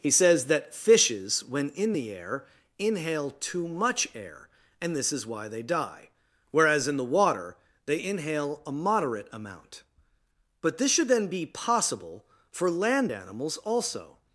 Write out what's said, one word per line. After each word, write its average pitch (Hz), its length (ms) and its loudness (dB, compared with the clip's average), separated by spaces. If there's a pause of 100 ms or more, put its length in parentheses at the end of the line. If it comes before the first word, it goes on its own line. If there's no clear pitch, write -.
He 147 100 2
says 165 360 6
that 151 260 0
fishes, 110 680 4
when 143 260 -4
in 208 240 -2
the 127 180 -2
air, 98 360 -8 (320)
inhale 160 540 -2
too 170 360 -6
much 196 480 -2
air, 92 320 -14 (320)
and 170 160 -4
this 131 160 -2
is 120 140 -6
why 110 220 -8
they 113 140 -8
die, 120 460 -4 (420)
whereas 151 380 4
in 147 80 0
the 131 80 -2
water 123 540 2 (260)
they 156 180 -2
inhale 151 640 -4
a 143 60 -8
moderate 147 600 0
amount 104 520 -16 (760)
But 160 140 0
this 269 160 2
should 320 180 4
then 226 200 4
be 170 180 -4
possible 107 800 -2 (260)
for - 180 -2
land 208 440 0
animals 107 480 -6
also. 120 580 -4 (180)